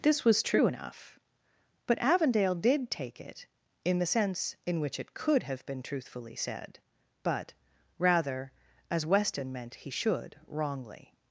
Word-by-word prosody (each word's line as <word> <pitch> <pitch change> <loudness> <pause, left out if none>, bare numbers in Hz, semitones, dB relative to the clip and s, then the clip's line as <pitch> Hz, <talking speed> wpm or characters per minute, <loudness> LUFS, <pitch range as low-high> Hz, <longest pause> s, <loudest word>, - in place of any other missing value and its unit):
This 300 -2 +4
was 225 -2 +7
true - - +5
enough, - - -5 0.7
but 235 - +4
Avondale 245 - +4
did 245 - +2
take 125 -5 -5
it - - -13 0.4
in 180 +1 +2
the 180 - +2
sense 195 0 +1
in 175 -2 0
which 145 -3 -3
it - - -8
could 300 -4 +2
have 135 -2 -6
been 135 -1 -6
truthfully 125 -3 -8
said, - - -5 0.4
but, - - -2 0.4
rather, 140 -7 +2 0.4
as 165 -2 +1
Weston 170 -7 +2
meant 125 -1 -8
he - - -11
should 190 - -1
wrongly. 140 -8 -6
170 Hz, 150 wpm, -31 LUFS, 135-220 Hz, 0.7 s, was